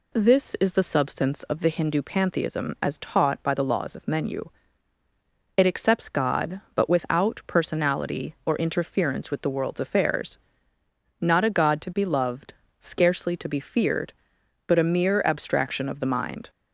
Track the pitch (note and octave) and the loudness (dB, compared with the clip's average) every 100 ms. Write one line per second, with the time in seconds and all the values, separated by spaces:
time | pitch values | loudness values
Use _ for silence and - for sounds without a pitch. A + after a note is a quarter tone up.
0 | _ A#3+ G#3 C4+ - - G3 F#3+ F#3 D#3 | _ 2 6 4 2 0 2 2 2 0
1 | C#3+ - C3+ C#3+ - D#3 E3+ - D#3 D3 | 0 0 -2 -2 -6 0 0 0 0 0
2 | - F#3+ F#3+ C#3+ - - - - - - | -2 -2 0 -2 -4 -4 -6 -4 -4 -4
3 | - G3 C#3+ - D3 C#3 C3+ A2+ - - | -2 2 2 0 -2 -2 0 0 -2 -8
4 | - D#3+ D#3 - - _ _ _ _ _ | -4 -2 -2 -6 -10 _ _ _ _ _
5 | _ _ _ _ _ - F#3 - - A3+ | _ _ _ _ _ 2 2 2 0 0
6 | - D3+ B2+ - D#3+ F#3+ _ - - F3 | 0 -2 0 -2 -4 -8 _ -2 2 2
7 | - E3+ G3+ - - F3 E3 D#3 D3 C#3+ | 2 0 0 -4 0 0 0 -2 0 -2
8 | D3 D#3 D3+ - - D#3 E3 F3 E3+ - | -4 -6 -8 -6 -4 -2 0 -2 -2 -2
9 | D3+ B2+ - C#3 C#3+ C3+ C3 D3 C3 G3+ | 0 -2 -6 -4 -2 -2 -4 -4 -2 0
10 | D#3+ - - - _ _ _ _ _ _ | 0 -2 -6 -12 _ _ _ _ _ _
11 | _ _ E3+ E3+ A3 F#3+ D#3 D3+ - F#3+ | _ _ 2 2 2 2 2 2 -4 -4
12 | G3 C#3+ B2+ B2 - _ _ _ - - | 0 0 -2 -4 -14 _ _ _ -16 2
13 | F3+ F3+ - F3 - C#3 - A#3+ E3 - | 2 2 -4 -4 -4 -6 -2 0 0 -2
14 | - _ _ _ _ _ - E3+ E3 F3 | -6 _ _ _ _ _ 2 4 4 2
15 | F#3 G3+ - D3 - C#3 C3+ - C3+ C#3 | 2 2 0 -2 -2 -2 -2 -4 -6 -2
16 | C3 B2 C2 - - _ _ | -2 -2 -4 -8 -14 _ _